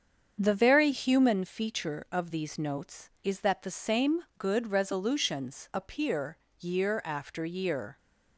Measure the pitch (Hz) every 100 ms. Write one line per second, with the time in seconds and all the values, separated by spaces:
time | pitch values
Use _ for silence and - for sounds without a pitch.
0 | _ _ _ - 202 202 240 285 302 254
1 | - 262 254 196 185 - 220 - 170 151
2 | - 180 170 160 151 - 151 143 165 -
3 | - _ 196 196 208 185 190 - - 220
4 | 277 330 - _ 190 214 226 196 196 190
5 | 202 285 - 147 127 - - 190 - -
6 | 294 160 139 165 _ _ 175 180 196 220
7 | 170 143 139 - 165 180 185 139 104 -
8 | _ _ _